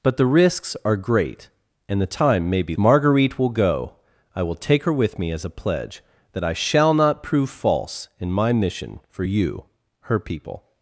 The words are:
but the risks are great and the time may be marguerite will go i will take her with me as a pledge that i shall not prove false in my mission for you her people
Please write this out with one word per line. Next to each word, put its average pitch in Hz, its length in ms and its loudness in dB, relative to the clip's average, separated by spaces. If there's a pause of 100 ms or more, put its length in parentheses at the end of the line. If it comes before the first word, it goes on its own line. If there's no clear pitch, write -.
but 131 140 0
the 135 80 4
risks 170 580 2
are 110 140 2
great 98 520 -2 (380)
and 98 140 0
the 95 60 0
time 98 420 0
may 92 120 2
be 82 160 -4
marguerite 139 600 4
will 127 100 0
go 92 440 0 (420)
i 92 80 -2
will 85 120 -2
take 143 280 0
her 170 100 -2
with 127 260 -2
me 85 120 -2
as 82 140 -6
a 87 40 -8
pledge 71 540 -6 (300)
that 90 100 -6
i 85 100 -2
shall 156 400 2
not 151 300 2
prove 139 260 0
false - 600 -4 (100)
in 90 140 -4
my 107 180 0
mission 87 480 -2 (100)
for - 140 -8
you 92 440 -2 (360)
her 113 180 -2
people - 440 -10 (180)